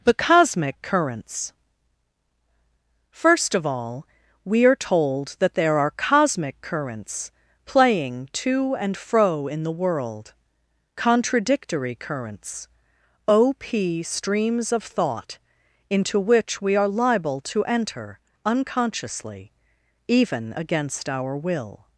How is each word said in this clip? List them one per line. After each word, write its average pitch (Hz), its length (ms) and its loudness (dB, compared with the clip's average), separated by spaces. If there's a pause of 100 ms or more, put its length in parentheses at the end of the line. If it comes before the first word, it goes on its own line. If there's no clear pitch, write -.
THE 233 120 6
COSMIC 269 640 4
CURRENTS - 720 -4 (1600)
First - 420 2
of 160 140 0
all 123 400 -6 (360)
we 226 220 4
are 262 100 8
told 143 640 0
that - 160 0
there 156 240 2
are 147 140 2
Cosmic 277 680 0
currents 127 720 -8 (340)
playing 151 680 2
to 262 420 -2
and 196 220 -4
fro 180 500 0
in 151 140 -6
the 160 160 -4
world, 131 560 -4 (600)
contradictory 226 1000 0
currents 117 760 -10 (600)
O 226 320 6
P 175 420 -2
streams 214 720 -2
of 233 120 -2
thought 131 540 -4 (500)
into 196 320 0
which 214 400 2
we 196 160 0
are 202 120 2
liable 196 540 0
to - 240 -4
enter 127 540 -6 (240)
unconsciously, 208 1080 -4 (560)
even 135 480 0
against 151 540 -4
our 135 260 -4
will. 143 520 -6 (100)